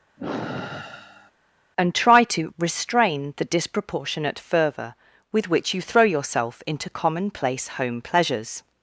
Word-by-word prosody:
And 175 -1 +2
try 240 0 +8
to 165 -7 -3
restrain 170 -4 +1
the - - -2
disproportionate 165 -3 -3
fervour 150 -8 -1 0.4
with 215 -4 0
which 165 - +1
you 185 - -4
throw 230 +5 +5
yourself 140 - -1
into 155 +3 -5
commonplace 165 -7 -3
home 120 -3 -4
pleasures. 140 -6 -1
165 Hz, 110 wpm, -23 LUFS, 140-185 Hz, 0.4 s, try